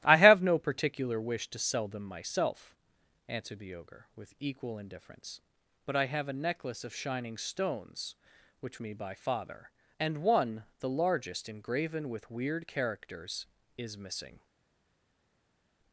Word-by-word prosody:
'I 155 +1 +12
have 210 +2 +13
no 180 -3 +5
particular 135 -6 -1
wish 115 -1 -3
to - - -8
sell 105 - +1
them 105 0 -9
myself,' 90 -4 -3 0.5
answered 105 - -7
the 95 -3 -12
ogre, 85 -3 -17
with - - -16
equal 135 -6 -6
indifference. 95 -3 -13 0.4
'But 140 - -4
I 140 -1 +4
have 145 +1 -2
a 140 - -4
necklace 140 -6 -4
of 120 -5 -9
shining 125 -5 -5
stones 190 - -4 0.5
which - - -9
me 110 -2 -8
by 100 -2 -8
father, - - -5 0.3
and 155 -1 -1
one, 120 - +3
the 130 - -3
largest 140 - 0
engraven 140 +8 -3
with 110 -3 -8
weird 145 +8 -3
characters, 120 -9 -4 0.3
is 115 -4 -7
missing. 100 -2 -8
125 Hz, 140 wpm, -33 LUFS, 110-150 Hz, 0.5 s, have